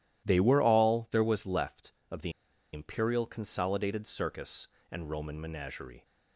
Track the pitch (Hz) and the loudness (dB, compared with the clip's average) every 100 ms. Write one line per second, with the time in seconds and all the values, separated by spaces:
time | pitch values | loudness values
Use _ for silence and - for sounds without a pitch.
0 | _ _ 101 92 104 139 120 110 110 117 | _ _ 2 4 6 6 6 6 6 2
1 | 113 113 110 107 98 87 71 _ - _ | 0 0 2 0 0 -2 -2 _ -20 _
2 | _ 85 85 - _ _ _ 76 - - | _ -8 -6 -8 _ _ _ -14 -10 -2
3 | 113 120 113 - 101 - 92 98 101 107 | 0 0 -2 -6 -4 -2 0 0 0 -2
4 | 107 - 85 - 71 - - _ _ 87 | -6 -4 -4 -4 -8 -8 -10 _ _ -8
5 | 78 76 76 76 80 80 69 - 65 58 | -4 -4 -4 -6 -6 -8 -8 -10 -12 -14
6 | _ _ _ | _ _ _